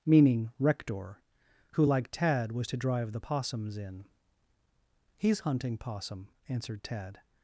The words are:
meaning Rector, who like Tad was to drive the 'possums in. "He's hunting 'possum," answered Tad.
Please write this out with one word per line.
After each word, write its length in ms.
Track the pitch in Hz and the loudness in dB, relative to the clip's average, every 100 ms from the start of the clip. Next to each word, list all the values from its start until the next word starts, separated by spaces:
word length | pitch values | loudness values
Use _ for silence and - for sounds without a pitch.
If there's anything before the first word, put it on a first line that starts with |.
meaning 440 | 156 156 139 117 113 - | 8 8 8 6 -2 0
Rector, 600 | 143 147 - 98 95 95 _ _ _ _ _ | 0 0 -4 -8 -8 -16 _ _ _ _ _
who 120 | - | 2
like 240 | 147 135 120 | 2 2 -2
Tad 420 | - 170 135 113 | -2 0 0 -2
was 160 | 117 120 | -4 -4
to 100 | 127 | -2
drive 360 | 131 123 113 | -2 -2 -4
the 80 | 110 | -8
'possums 600 | - 147 127 117 107 104 | -4 -4 -4 -6 -6 -8
in. 260 | 98 92 101 _ _ _ _ _ _ _ _ _ _ | -10 -12 -18 _ _ _ _ _ _ _ _ _ _
"He's 260 | _ 208 214 | _ 0 0
hunting 360 | 156 127 127 113 | -2 -2 -4 -6
'possum," 500 | - 104 - 95 98 _ - | -6 -8 -10 -12 -14 _ -8
answered 340 | 127 - 107 | -6 -6 -10
Tad. 380 | - 113 95 101 _ _ | -8 -10 -10 -16 _ _